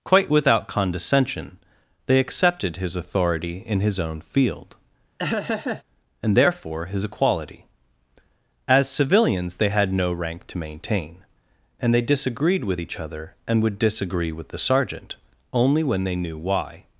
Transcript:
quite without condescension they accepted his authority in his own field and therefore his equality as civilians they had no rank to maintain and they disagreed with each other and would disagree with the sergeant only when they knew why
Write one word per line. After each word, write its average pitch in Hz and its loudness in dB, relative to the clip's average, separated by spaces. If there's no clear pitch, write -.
quite - 4
without 143 4
condescension 98 0
they 131 4
accepted 131 0
his 90 -6
authority 87 -2
in 101 -2
his 98 0
own 80 -4
field - -2
and 107 2
therefore 85 0
his 98 -2
equality 95 -2
as 135 4
civilians 135 2
they 104 2
had 101 2
no 92 0
rank 82 -6
to - -6
maintain 80 -6
and 120 2
they 120 4
disagreed 139 0
with 90 -2
each 85 -8
other 80 -10
and 113 2
would 104 0
disagree 87 0
with 80 -10
the 85 -8
sergeant - -2
only 135 2
when 98 0
they 92 0
knew 82 -4
why 85 -4